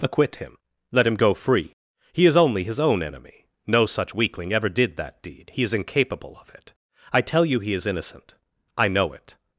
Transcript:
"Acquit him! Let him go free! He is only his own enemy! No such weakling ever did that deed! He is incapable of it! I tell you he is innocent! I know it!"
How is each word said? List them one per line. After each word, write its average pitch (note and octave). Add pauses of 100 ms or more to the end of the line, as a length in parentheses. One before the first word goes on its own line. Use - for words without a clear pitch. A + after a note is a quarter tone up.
"Acquit -
him! - (340)
Let A#2+
him A2+
go G#2
free! F#2+ (360)
He F3+
is D#3
only B2+
his A2
own B2+
enemy! C2+ (220)
No A2+
such G2+
weakling G2
ever A2
did F#2
that D2+
deed! -
He C3
is G#2+
incapable -
of -
it! - (380)
I B2+
tell E3
you C3+
he G2+
is F2+
innocent! - (420)
I A2
know F#2
it!" - (220)